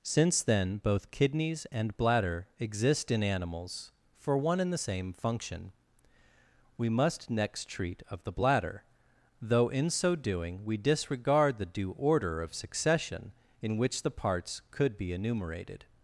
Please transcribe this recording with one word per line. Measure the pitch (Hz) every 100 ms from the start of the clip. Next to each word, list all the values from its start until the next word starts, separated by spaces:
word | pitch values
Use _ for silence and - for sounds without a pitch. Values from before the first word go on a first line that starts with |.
Since | - - 165 -
then | - 104 92 101
both | 110 101 -
kidneys | - 139 156 160 160 -
and | 113 110
bladder | - 117 120 95 85 90 _
exist | 117 104 123 151 -
in | 113
animals | 101 95 87 82 92 - - _ _ _
for | -
one | 139 151 185
and | 180
the | 170
same | - 92 92
function, | 90 117 117 - 87 92 - _ _ _ _ _ _ _ _ _ -
we | 117
must | 113 156 - -
next | 110 104 - -
treat | - 87 85 -
of | 95
the | -
bladder, | 87 127 135 87 104 _ _ _ _ _ _
though | 110 120 120
in | 135 165
so | - 180 175
doing | 117 90 85 90
we | 107 110
disregard | 120 151 - 131 120 147 147 113
the | 92
due | 104 95
order | - 139 156 95 80
of | 82
succession | - - - 156 165 - 87 95 - _ _
in | 110 110
which | 127 -
the | 151
parts | - 110 90 - - _
could | - 143 101
be | 92
enumerated. | 90 110 117 85 85 95 98 - _